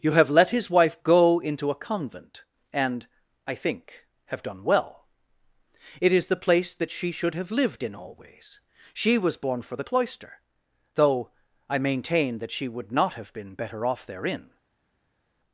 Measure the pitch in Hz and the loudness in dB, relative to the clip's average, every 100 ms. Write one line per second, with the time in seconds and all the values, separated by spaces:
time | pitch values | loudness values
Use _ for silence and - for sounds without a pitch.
0 | 156 156 143 151 185 240 190 175 165 - | 4 4 6 6 6 2 2 4 4 2
1 | - 175 170 170 156 147 147 139 - 208 | 4 6 6 4 0 -4 -4 -4 -6 -6
2 | 131 80 - - _ _ _ 143 131 123 | -6 -10 -18 -20 _ _ _ -2 -2 -4
3 | - _ _ _ - 131 175 98 - - | -10 _ _ _ -10 -6 -4 -6 -14 -20
4 | _ _ _ 131 120 95 107 180 - - | _ _ _ -10 -10 -6 2 2 0 -18
5 | _ _ _ _ _ _ _ _ - - | _ _ _ _ _ _ _ _ -20 -2
6 | 180 180 160 180 - 175 180 - 160 - | 2 2 0 -2 2 2 2 -4 -6 -4
7 | 175 165 175 160 180 233 254 123 113 101 | -6 -2 -4 -4 -6 -2 -2 -2 -8 -8
8 | 87 - - - - - _ _ - - | -16 -18 -20 -18 -16 -16 _ _ -14 -2
9 | 214 233 180 - 139 123 - - 135 254 | 2 2 0 -2 -4 -4 -6 -10 -2 -2
10 | 247 - - - _ _ _ _ _ - | -2 -6 -14 -20 _ _ _ _ _ 2
11 | 147 131 117 _ _ _ _ 139 139 135 | 4 4 -6 _ _ _ _ -2 0 -2
12 | - 170 139 113 113 - 131 117 101 131 | 0 0 0 -4 -6 -6 -6 -8 -4 0
13 | 185 - 101 110 98 98 110 110 120 123 | 0 -4 -14 -14 -14 -10 -10 -4 -4 -4
14 | - 92 143 - - _ _ _ _ _ | -8 -8 -6 -8 -12 _ _ _ _ _
15 | _ _ _ _ _ | _ _ _ _ _